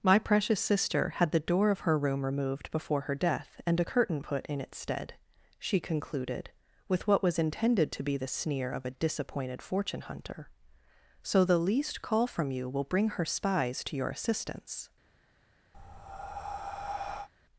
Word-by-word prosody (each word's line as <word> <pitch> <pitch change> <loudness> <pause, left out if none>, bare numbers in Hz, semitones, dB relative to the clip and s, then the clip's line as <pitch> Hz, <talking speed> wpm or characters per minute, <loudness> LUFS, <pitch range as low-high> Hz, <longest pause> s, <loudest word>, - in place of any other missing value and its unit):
My 190 0 +9
precious 210 -1 +3
sister 200 -2 +2
had 175 -4 +4
the 165 - +4
door 180 +6 +3
of 200 -1 +1
her 160 -2 +4
room 140 -2 0
removed 135 0 -2
before 155 -2 0
her 140 0 -2
death 170 +3 -1
and 170 0 +3
a 175 - +3
curtain 170 - +1
put 140 -1 -3
in 145 -2 -3
its - - -9
stead," - - -5 0.4
she 190 - +1
concluded 145 -5 -4 0.4
with 185 +1 0
what 200 -1 +5
was 175 -2 +2
intended 165 +3 +3
to - - -5
be 140 0 0
the 130 0 -5
sneer 135 -3 -1
of 130 - -5
a 125 - -4
disappointed 135 -3 -3
fortune 195 +1 -2
hunter, - - -11 0.7
"so 190 -2 +5
the 180 -2 +5
least 215 - 0
call 225 +1 +3
from 155 - -2
you 130 -1 -3
will 140 +1 -1
bring 190 +8 +2
her 175 -5 -2
spies 160 -9 0
to 145 - -4
your 130 - -1
assistance." 225 -2 -4
160 Hz, 165 wpm, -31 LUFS, 140-195 Hz, 0.7 s, My